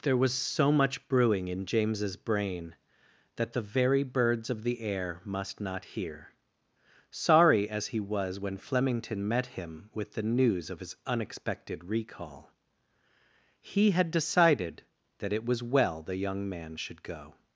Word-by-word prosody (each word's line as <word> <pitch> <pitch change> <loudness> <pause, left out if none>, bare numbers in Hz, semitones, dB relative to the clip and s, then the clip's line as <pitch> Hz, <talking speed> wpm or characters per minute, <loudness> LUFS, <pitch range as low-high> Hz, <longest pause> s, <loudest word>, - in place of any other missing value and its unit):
There 135 -4 +3
was 130 0 +3
so 140 +3 +2
much 135 -2 +2
brewing 115 -8 +3
in 90 +2 -4
James's 105 -1 0
brain 95 -7 -3 0.6
that 115 0 -3
the 125 - 0
very 130 +5 +2
birds 120 -3 +1
of 110 -4 -3
the 120 0 -2
air 90 -5 -4
must 100 -2 -6
not 95 -1 -5
hear. 80 -10 -8 0.8
Sorry 155 -11 +6
as 105 -1 -3
he 115 - -3
was 100 -2 -3
when 100 -1 -4
Flemington 120 -4 -1
met 125 +3 +1
him 85 -5 -11
with 105 -1 -6
the 110 - -3
news 115 -6 +2
of - - -8
his - - -9
unexpected 80 - -4
recall, 90 -7 -6 1.1
he 205 +1 +3
had 180 -2 +2
decided 160 - +3 0.4
that 100 0 -3
it 110 +2 -2
was 120 0 0
well 120 - +2
the 95 +4 -6
young 100 +1 -3
man 80 -3 -9
should - - -8
go. - - -11
110 Hz, 155 wpm, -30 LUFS, 95-125 Hz, 1.1 s, Sorry